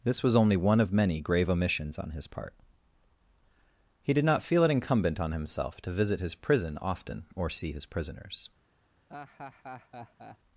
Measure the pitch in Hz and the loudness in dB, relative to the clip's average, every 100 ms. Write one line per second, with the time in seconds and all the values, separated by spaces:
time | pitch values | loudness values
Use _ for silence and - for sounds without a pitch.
0 | 120 127 131 113 107 95 95 110 104 104 | 0 2 4 6 6 4 4 4 4 2
1 | 101 78 76 87 90 87 90 - 76 - | 2 0 0 2 4 2 0 -2 -4 -8
2 | - 73 - - - _ _ _ _ _ | -8 -8 -8 -8 -12 _ _ _ _ _
3 | _ _ _ _ _ _ _ _ _ _ | _ _ _ _ _ _ _ _ _ _
4 | - 143 156 156 - 170 165 135 - 120 | 0 2 4 2 2 4 4 2 2 2
5 | 85 78 80 80 76 - 64 - - 90 | 2 0 -2 -4 -4 -4 -4 -6 -6 -2
6 | 107 104 92 - - 143 82 76 95 90 | 0 0 -2 -4 0 0 0 -6 -6 -6
7 | - 55 - - 85 - 82 71 - - | -8 -12 -12 -6 -2 -2 -4 -8 -8 -6
8 | 80 - - - - _ _ _ _ _ | -6 -10 -12 -8 -10 _ _ _ _ _
9 | _ 147 139 _ 139 _ 135 127 _ 120 | _ -18 -18 _ -18 _ -16 -16 _ -20
10 | 117 _ 113 120 _ | -20 _ -20 -20 _